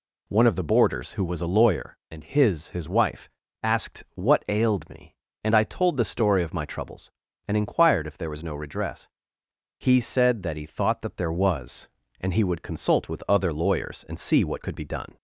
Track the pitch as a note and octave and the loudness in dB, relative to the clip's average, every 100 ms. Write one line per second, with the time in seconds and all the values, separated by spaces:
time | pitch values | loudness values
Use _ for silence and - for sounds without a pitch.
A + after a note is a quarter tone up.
0 | _ _ _ G2 A#2+ F2 D#2+ G2+ G#2+ C2 | _ _ _ 4 4 2 2 4 4 0
1 | - - F2 E2+ E2+ G2 A#2 D2+ - _ | -6 -4 -2 -2 0 4 4 4 -6 _
2 | _ D#2+ - D3 A#2+ E2 - F2+ D#2 G2+ | _ -14 -4 2 2 2 -6 -6 -2 0
3 | G2 - - _ _ _ A2+ A2+ - - | 0 -2 -20 _ _ _ -2 0 -2 -10
4 | - - G2 D3 - G#2 A2+ G2 - - | -14 -4 2 2 2 0 2 0 -4 -16
5 | - _ _ _ A2 G#2+ A2 - F3+ C#3 | -18 _ _ _ 2 2 2 0 0 2
6 | A2 - G#2+ F#2+ E2 E2+ D2+ - C2+ - | -2 0 2 2 0 -4 -6 -8 -10 -12
7 | - _ _ _ - G#2+ G#2 - E3 G2 | -18 _ _ _ -4 -2 -2 2 4 4
8 | D2+ - E2 D2+ D#2+ D2 D2+ G2 F#2 - | -2 -6 -6 -6 -6 -6 -6 -4 -6 -6
9 | - _ _ _ _ _ _ _ B2+ B2+ | -18 _ _ _ _ _ _ _ 2 2
10 | - - B2 A#2 F2 D2+ D2+ - G#2 - | 2 2 2 2 -4 -6 -8 -2 -2 -2
11 | G#2+ - E2+ E2+ F#2+ D2 A#1+ - - _ | -6 -4 -2 2 2 2 -6 -10 -12 _
12 | _ _ F#2+ F2+ F#2+ E2+ - D#2+ - C#3+ | _ _ -2 0 2 0 -4 -4 2 0
13 | - D#2 - G2 F2 D2+ F2+ E2 G1+ - | 0 -8 0 2 2 0 0 0 -2 -12
14 | - E2 - D3+ D#2+ D2 - D#2 D2 D2 | -10 -6 0 2 2 -4 -6 -6 -6 -6
15 | G1+ - | -8 -14